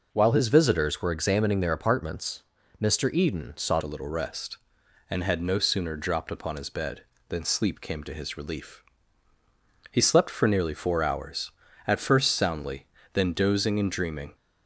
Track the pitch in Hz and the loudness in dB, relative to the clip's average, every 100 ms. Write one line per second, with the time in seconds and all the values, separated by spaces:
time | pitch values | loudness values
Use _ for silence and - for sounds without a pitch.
0 | _ 107 110 139 120 143 139 87 76 - | _ 4 4 6 6 6 6 2 0 0
1 | 90 82 - 101 107 98 87 80 110 127 | -2 0 2 2 2 2 0 0 0 0
2 | 78 - - - _ _ _ _ 107 - | -2 -8 -8 -10 _ _ _ _ 0 2
3 | 135 165 185 90 60 - - 82 80 73 | 0 2 0 0 -8 -6 0 0 0 -8
4 | 71 80 78 - - - _ _ _ _ | -6 -4 -4 -8 -12 -14 _ _ _ _
5 | _ 92 87 87 87 98 - 98 85 78 | _ -4 0 -2 0 0 0 0 -2 -4
6 | 90 82 - 85 82 76 69 87 73 - | -2 -2 -4 -8 -8 -8 -8 -4 -6 -6
7 | _ _ _ 85 80 - 104 - - 80 | _ _ _ -6 -2 0 0 -2 -8 -8
8 | 78 78 73 - 76 78 - - _ _ | -8 -8 -8 -8 -6 -8 -8 -20 _ _
9 | _ _ _ _ _ _ _ _ - - | _ _ _ _ _ _ _ _ -2 2
10 | - 165 180 - 113 98 82 76 90 85 | 6 6 4 0 2 4 0 -2 -2 0
11 | 76 69 71 - - _ _ - - 104 | 0 -2 -6 -10 -10 _ _ -10 -2 -2
12 | - 135 - - 92 78 69 69 _ _ | 4 4 4 2 0 -2 -6 -8 _ _
13 | _ 98 92 82 98 101 107 104 101 92 | _ 0 0 2 2 2 0 0 -2 -2
14 | 85 76 71 - _ _ | -4 -4 -12 -16 _ _